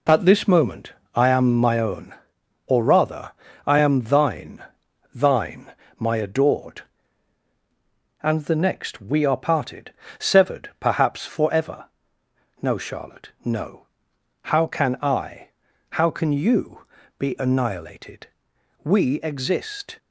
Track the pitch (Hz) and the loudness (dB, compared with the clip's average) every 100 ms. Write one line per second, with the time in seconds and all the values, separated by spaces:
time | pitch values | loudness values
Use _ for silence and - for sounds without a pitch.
0 | - 156 175 202 - 175 120 73 - - | 4 4 6 4 4 4 2 -4 -16 -20
1 | _ 117 127 127 127 120 120 117 113 87 | _ 2 2 4 2 2 2 2 -2 -4
2 | 90 - _ _ _ _ - 123 117 180 | -10 -20 _ _ _ _ 0 0 4 2
3 | 139 - - _ - - - 147 147 135 | 2 -6 -14 _ -20 -8 0 2 4 2
4 | 113 143 143 80 76 69 - _ _ _ | 2 2 2 -2 -14 -18 -20 _ _ _
5 | _ 117 143 127 78 67 - - _ _ | _ 0 2 2 -2 -10 -20 -20 _ _
6 | 113 113 101 117 143 113 - - - _ | -2 -2 -2 2 2 2 -6 -20 -20 _
7 | _ _ _ _ _ _ _ _ _ _ | _ _ _ _ _ _ _ _ _ _
8 | _ _ 156 156 147 156 180 - - - | _ _ -2 -2 0 0 0 -2 -10 -14
9 | 98 156 147 131 - 160 131 87 - _ | -4 0 0 0 0 -2 -2 -14 -18 _
10 | - - - 190 185 - - _ 120 110 | -20 -10 4 4 4 -4 -14 _ -2 2
11 | 131 - - - 151 160 - - - _ | 0 0 -12 -2 2 2 -2 -14 -18 _
12 | _ _ _ _ _ _ 135 107 - 90 | _ _ _ _ _ _ -2 -2 -4 -10
13 | - - - _ 120 113 76 - _ _ | -12 -18 -20 _ -4 -4 -4 -12 _ _
14 | _ _ _ _ - 156 165 - 139 127 | _ _ _ _ -2 -2 -2 -2 -2 0
15 | 143 117 78 - - _ _ _ _ - | -2 -2 -4 -16 -20 _ _ _ _ -2
16 | 165 - 156 143 175 247 - - _ _ | -2 -2 -2 0 0 0 -2 -16 _ _
17 | _ _ 139 - 131 131 120 92 82 - | _ _ -6 -2 0 0 0 -4 -10 -18
18 | - - - _ _ _ _ _ 147 202 | -20 -20 -20 _ _ _ _ _ 0 2
19 | 131 143 156 139 131 175 - - - - | 2 -2 -4 -6 -4 -4 -4 -14 -16 -20
20 | _ | _